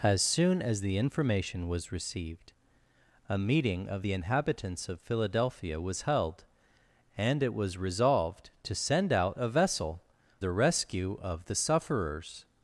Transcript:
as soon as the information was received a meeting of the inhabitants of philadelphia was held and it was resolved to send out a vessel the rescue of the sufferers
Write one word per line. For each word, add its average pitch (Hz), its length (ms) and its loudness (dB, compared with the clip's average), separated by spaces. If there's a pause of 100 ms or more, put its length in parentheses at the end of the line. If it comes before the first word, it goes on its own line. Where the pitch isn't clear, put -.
as 101 200 4
soon 180 400 2
as 110 180 0
the 98 160 2
information 104 680 0
was 85 240 -2
received 85 600 -8 (760)
a 101 80 0
meeting 101 500 0
of 98 160 -6
the 98 120 -2
inhabitants 101 720 -2
of 87 140 -8
philadelphia 110 800 -2
was 92 220 -4
held 104 420 -2 (720)
and 131 260 0
it 120 100 0
was 98 240 -2
resolved 92 760 0 (120)
to - 120 -6
send 170 360 0
out 95 260 4
a 123 120 -2
vessel 113 520 0 (380)
the 92 120 0
rescue 98 680 0
of 87 260 -6
the 107 100 -4
sufferers 98 880 -2 (180)